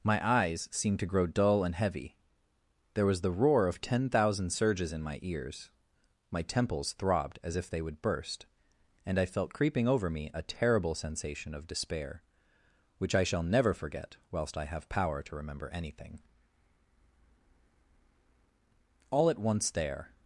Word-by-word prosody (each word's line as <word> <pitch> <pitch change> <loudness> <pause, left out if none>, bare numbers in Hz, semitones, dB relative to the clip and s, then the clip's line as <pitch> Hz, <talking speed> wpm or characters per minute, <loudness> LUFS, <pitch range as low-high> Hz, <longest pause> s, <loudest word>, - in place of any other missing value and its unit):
My 105 0 +3
eyes 110 -9 +3
seemed 100 -2 +1
to - - -1
grow 90 0 +2
dull 100 +4 +4
and 90 -1 -2
heavy, 100 0 -3 0.8
there 105 -2 +3
was 95 -3 +3
the 95 - +1
roar 125 +2 +5
of 90 0 -3
ten 125 +5 0
thousand 105 -5 +3
surges 95 -4 +1
in 80 -1 -6
my 75 -2 -7
ears, 90 -5 -7 0.6
my 85 - -2
temples 120 - -1
throbbed - - 0
as 85 +1 -4
if 90 +1 -3
they 80 -1 -3
would 80 -1 -8
burst, - - -3 0.6
and 95 0 +1
I 95 - +4
felt 95 0 -3
creeping 145 -5 +2
over 130 -10 +3
me 75 -2 -6
a 80 +1 -7
terrible 100 -3 +2
sensation 75 -1 -6
of 75 +2 -11
despair, - - -5 0.8
which 95 - -1
I 95 -1 +5
shall 85 -1 0
never 85 - +4
forget - - -9
whilst - - -4
I 75 - -3
have 80 0 -8
power 70 -2 -1
to - - -13
remember 75 0 -9
anything. 85 -4 -10 2.9
"All 150 +5 +6
at 150 - -4
once 105 0 +2
there - - -4
90 Hz, 160 wpm, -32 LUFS, 80-105 Hz, 2.9 s, All